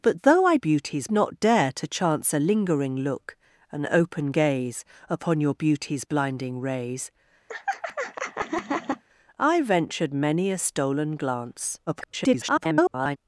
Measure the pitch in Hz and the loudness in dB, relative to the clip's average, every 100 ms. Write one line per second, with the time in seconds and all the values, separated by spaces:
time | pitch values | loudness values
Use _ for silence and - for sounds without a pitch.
0 | 233 170 277 339 370 311 156 147 - 147 | 2 4 6 6 6 4 4 2 0 -8
1 | - 208 196 - 214 226 135 - 147 - | 0 2 2 2 4 4 2 -2 -8 0
2 | 175 151 - 151 156 214 190 147 139 131 | 0 2 0 0 2 2 2 0 0 -2
3 | 139 131 - - _ _ _ 147 143 170 | -4 -4 -10 -20 _ _ _ -6 0 2
4 | 170 - 143 147 151 135 123 117 - - | 2 -2 -2 2 2 0 -4 -8 -16 -20
5 | - 165 - 160 147 - 156 147 - 143 | -8 -4 0 2 0 2 0 0 -2 -8
6 | - 151 139 135 131 127 131 131 123 131 | -2 -2 -2 -4 -6 -6 -6 -6 -6 -8
7 | - _ _ _ _ 453 784 - 679 - | -12 _ _ _ _ -10 -8 -8 -8 -8
8 | 480 - - - - 349 - 302 - - | -10 -8 -10 -8 -6 -6 -4 -6 -4 -8
9 | _ _ _ - 285 339 254 180 156 - | _ _ _ -2 2 2 2 2 2 -2
10 | 160 139 147 160 196 190 - - 135 139 | -2 0 0 2 0 -2 -2 -2 0 0
11 | 151 156 135 123 120 - - - - - | -2 -4 -4 -4 -8 -10 -10 -8 -8 -8
12 | - - 269 240 - 294 - 151 359 127 | -10 -2 0 0 0 0 2 2 2 0
13 | 139 285 | -4 -4